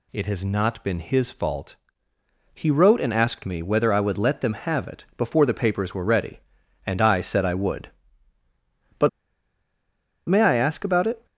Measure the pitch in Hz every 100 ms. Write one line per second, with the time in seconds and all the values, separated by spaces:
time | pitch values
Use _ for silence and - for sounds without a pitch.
0 | _ 107 98 95 98 101 110 - 98 87
1 | - 131 123 - 80 71 - - _ _
2 | _ _ _ _ _ - 160 143 190 240
3 | 135 107 120 - 95 87 87 107 113 104
4 | 101 98 113 139 123 110 - 151 90 -
5 | - - 120 165 135 110 117 104 92 95
6 | 92 110 - - _ _ _ _ - 92
7 | 110 92 - 101 92 92 98 67 - _
8 | _ _ _ _ _ _ _ _ _ _
9 | 147 _ _ _ _ _ _ _ _ _
10 | _ _ - 196 208 123 135 - 185 180
11 | 208 240 _